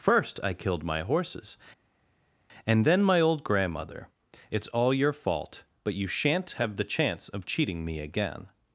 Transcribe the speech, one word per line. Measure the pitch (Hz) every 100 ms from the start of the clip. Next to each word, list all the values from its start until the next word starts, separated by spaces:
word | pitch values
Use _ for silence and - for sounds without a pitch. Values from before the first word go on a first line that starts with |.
First | - 226 - -
I | 98
killed | 87 98 87
my | 82 78
horses, | 92 160 175 - - - - - _ _ _ _ _ _ _ - -
and | 110
then | 113 185
my | 202 180
old | 160 160
grandmother! | - 101 92 76 80 80 - _ _ - -
It's | 107 -
all | 117 123
your | 135 143
fault, | 143 - 80 - - _ _
but | 110
you | 92 95
shan't | - 147 170 180 -
have | 113 101
the |
chance | 101 - 139 85 -
of | 107 -
cheating | - 123 85 82
me | 78
again! | 76 107 98 - 92 _ _